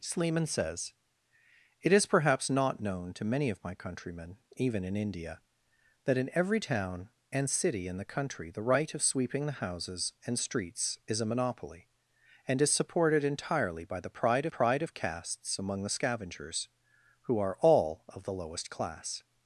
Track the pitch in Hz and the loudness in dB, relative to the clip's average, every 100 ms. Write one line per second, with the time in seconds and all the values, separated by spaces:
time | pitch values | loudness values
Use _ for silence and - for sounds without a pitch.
0 | - - 170 165 156 - 80 85 - _ | -4 -2 2 2 0 0 -2 -4 -10 _
1 | _ _ _ _ _ _ _ _ - 202 | _ _ _ _ _ _ _ _ 4 6
2 | - 190 151 131 - 135 135 - 104 92 | 6 6 6 4 2 2 2 0 -4 -4
3 | 90 - 107 131 139 95 92 92 95 87 | -8 -6 -2 0 0 -2 -8 -8 -10 -8
4 | 92 85 82 98 _ - 127 107 92 101 | -10 -10 -12 -16 _ -2 0 0 -2 -2
5 | 107 90 80 78 _ _ _ _ _ _ | -2 -4 -8 -12 _ _ _ _ _ _
6 | - 127 131 165 185 220 - 120 92 90 | 0 0 2 0 0 0 0 -2 -2 -6
7 | 95 _ _ 135 139 - 185 110 90 92 | -12 _ _ -2 0 2 0 0 -4 -6
8 | 101 - 139 - 82 95 113 131 156 151 | -4 -4 -4 -6 -10 -4 2 4 2 0
9 | - 139 123 139 147 131 98 87 - 90 | 0 2 0 -2 -4 -4 -6 -6 -8 -4
10 | - _ - 120 - 123 87 - - - | -6 _ -4 -4 -2 -4 -6 -6 -6 -6
11 | - 110 110 120 127 120 73 85 _ _ | -4 -2 0 0 -2 -4 -12 -14 _ _
12 | _ _ _ - - 131 147 - 165 180 | _ _ _ -12 -2 2 4 2 0 2
13 | 160 151 143 143 - 160 98 82 85 92 | 4 4 2 -2 -2 0 0 -2 -6 -6
14 | - - 120 123 160 - 117 139 165 - | -6 0 4 4 0 2 2 4 -2 -4
15 | 90 82 - - - - 98 98 101 - | -4 -4 -8 -10 -6 -4 -2 -2 -2 0
16 | 131 117 90 - 73 - - _ _ _ | 0 -2 -6 -10 -8 -8 -8 _ _ _
17 | _ _ - 110 98 92 165 143 80 80 | _ _ 0 2 2 4 8 8 6 -4
18 | - - 95 95 80 82 - - 95 78 | -12 -10 -6 -6 -6 -8 -10 -6 -6 -6
19 | - - _ _ | -12 -12 _ _